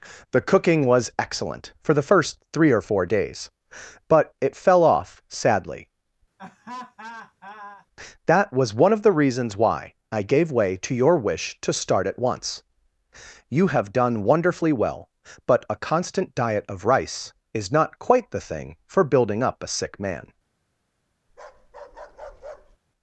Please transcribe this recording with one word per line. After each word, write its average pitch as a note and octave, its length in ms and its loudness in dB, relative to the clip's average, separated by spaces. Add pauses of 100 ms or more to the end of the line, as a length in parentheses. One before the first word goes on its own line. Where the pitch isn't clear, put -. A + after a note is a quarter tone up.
(300)
The B2+ 100 2
cooking E3+ 460 2
was B2 320 4
excellent, E2+ 540 -8 (100)
for D#3+ 100 2
the C#3+ 80 2
first - 420 2 (100)
three D#3 180 4
or G#2+ 100 4
four G2 240 0
days; F2 460 -4 (560)
but - 340 4
it C3+ 140 -2
fell F3+ 260 4
off G2+ 460 2
sadly. F2+ 640 -2 (2250)
That F3+ 260 2
was B2+ 220 -2
one D#3+ 180 4
of G#3+ 120 -2
the G#3+ 80 6
reasons B2+ 440 0
why G2 380 0 (160)
I G#2+ 140 -4
gave D3+ 260 2
way G#2 280 0
to - 180 -6
your D3 220 4
wish G2 440 -4
to E3+ 100 -2
start G2 360 -2
at - 100 -6
once. - 460 -6 (840)
You F3 200 0
have A2 240 -2
done A#2+ 320 0
wonderfully E3 480 0
well, F#2+ 400 -4 (340)
but B2+ 240 2
a G#2+ 60 -2
constant - 580 -6
diet A2 340 -2
of G2 160 -12
rice G#2+ 480 -2 (220)
is G2+ 160 -8
not D3+ 300 0
quite - 320 0
the G2 100 -6
thing D2 340 -12 (120)
for G3 160 0
building A#2+ 400 0
up - 180 -6
a - 60 -12
sick - 320 -8
man. F#2+ 340 -10 (2750)